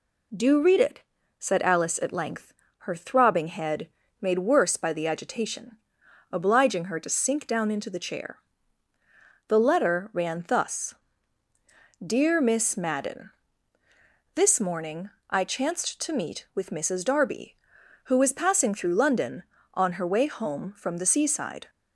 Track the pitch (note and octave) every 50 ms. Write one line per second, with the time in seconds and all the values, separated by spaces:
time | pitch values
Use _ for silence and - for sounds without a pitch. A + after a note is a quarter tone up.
0 | _ _ _ _ _ _ A3+ E3+ A3+ C4 D4 D4 C#4+ F4+ F#4 G4 - - - -
1 | _ _ _ _ _ _ _ _ - - G3 F3+ - F#3 F3+ F3 E3 E3 - -
2 | - - - F3 D#3 D3 E3+ - - _ _ _ _ _ _ _ - - F3 E3+
3 | - - - C4 B3+ A3+ F3 F3 D#3 E3 - G#3 D#3+ D#3 D#3 D#3 E3 _ _ _
4 | _ _ _ _ G#3 F#3+ F3+ F#3 F3+ G#3 C#4+ C#4+ F#3+ - - - - E3 D#3 D#3
5 | D#3 D#3+ D#3+ - - - - - A3 G#3 - - A3+ - - _ _ _ _ _
6 | _ - - - _ _ - F3+ E3+ F#3+ A3 B3+ C#4 B3 G3+ F3 E3 F#3+ E3 D#3+
7 | - - - - - - C#4 D4+ - - A#3+ A3+ G#3+ G#3+ G#3+ G#3 - A3 F#3 F3
8 | - - D#3+ - - - - _ _ _ _ _ _ _ _ _ _ _ _ _
9 | _ _ _ - - - _ _ _ _ G#3+ A3 A3+ C4 E4+ F4+ A3+ F3 F3 F3
10 | F#3+ A3 - F3+ E3+ E3+ E3 E3+ E3+ - B3+ G#3 - - - - - - - _
11 | _ _ _ _ _ _ _ _ _ _ _ _ _ _ _ _ _ _ _ _
12 | G3+ D#3 G#3+ B3+ D4 D#4+ E4+ E4+ C4+ A3+ A3+ A3+ - - - G#3+ F3 E3 D3+ C#3
13 | - - - - - F3+ _ _ _ _ _ _ _ _ _ _ _ _ _ _
14 | _ _ _ _ _ _ _ D4+ G4 G4 - - G#3 F3 E3+ E3 D#3+ D#3 D#3 E3
15 | F#3 G#3 _ _ _ - - F#3+ F#3 - - - C4 C4 F4+ - - - - _
16 | - - D#4+ B3 E3+ D3 - - - _ _ G3 F#3 - F#3 D#3 D3+ - F#3 F#3
17 | F3+ B3+ C4+ D4+ C#4 G3 - - - - _ _ _ _ _ - - - - _
18 | _ - C4 B3+ C4+ C4 - - D#4+ F#4 G4 - - A3 G3 - - F3 F3 G3+
19 | C4+ D4+ A#3+ F#3+ C3+ A#2+ - E3+ - _ _ _ _ _ - F#3 F#3 F3+ F3 F3+
20 | F3+ F3 F#3+ A3 C#4 G3+ - - - D3+ C#3+ D3 D#3+ F#3+ G3+ - - F#3 E3+ F3
21 | F#3 - - D4 D4+ C#4+ - - C#3 - - - - - _ _ _ _ _